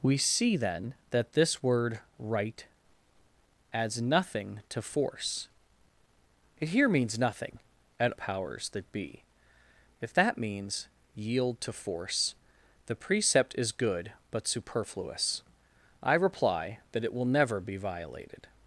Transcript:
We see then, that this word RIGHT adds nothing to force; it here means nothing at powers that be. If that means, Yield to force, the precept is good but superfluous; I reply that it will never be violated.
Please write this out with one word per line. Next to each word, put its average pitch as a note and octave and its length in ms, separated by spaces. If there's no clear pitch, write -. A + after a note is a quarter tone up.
We C3+ 140
see A3+ 400
then, G2 360
that A#2+ 240
this D#3+ 260
word A#2+ 380
RIGHT A2 480
adds A2+ 300
nothing A2+ 680
to - 120
force; - 640
it D#3 80
here B3+ 180
means A#2+ 320
nothing - 400
at A#2+ 140
powers F#2+ 600
that G2 180
be. F#2+ 320
If - 120
that A#2 240
means, G2+ 480
Yield A#2+ 460
to A#2 100
force, - 640
the A#2 80
precept - 640
is A#2 140
good F#2+ 400
but A2+ 160
superfluous; - 960
I C3 100
reply A2+ 640
that A2+ 120
it - 80
will B2 140
never B2 340
be F#2+ 180
violated. F2 680